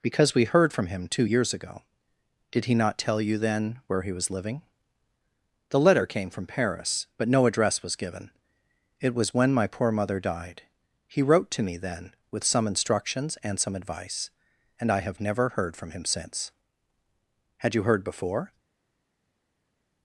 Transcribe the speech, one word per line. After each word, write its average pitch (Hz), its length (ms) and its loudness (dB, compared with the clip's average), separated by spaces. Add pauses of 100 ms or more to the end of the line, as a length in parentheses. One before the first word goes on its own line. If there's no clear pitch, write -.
"Because 139 320 4
we 120 120 6
heard 165 280 4
from 104 140 -2
him 90 200 -6
two - 180 2
years 113 300 2
ago." 90 300 -12 (680)
"Did 117 140 0
he 123 100 2
not 110 220 2
tell 110 240 -2
you 107 160 0
then 107 500 -2
where 92 160 -2
he 98 100 -6
was 90 180 -4
living?" 104 320 -6 (1080)
"The 139 80 4
letter 160 280 6
came 95 220 -6
from 92 180 -10
Paris, - 600 -4 (100)
but 113 120 0
no 127 180 6
address 110 360 2
was 87 120 -6
given. 98 360 -10 (680)
It 131 120 0
was 120 220 -2
when 127 180 4
my 113 140 4
poor 117 240 0
mother 104 280 0
died. 87 440 -6 (440)
He - 160 -2
wrote 160 280 4
to 123 120 -2
me 90 140 -2
then, 90 380 -8 (160)
with 104 120 -6
some 113 240 2
instructions 117 760 -2
and 101 160 -4
some 98 160 -2
advice, 92 560 -10 (480)
and 117 120 0
I 98 100 2
have 95 200 -8
never 107 280 0
heard 87 260 -4
from 82 160 -12
him 85 140 -12
since." - 460 -6 (1040)
"Had 117 180 -2
you 107 80 2
heard 104 200 2
before?" 98 500 -6 (1500)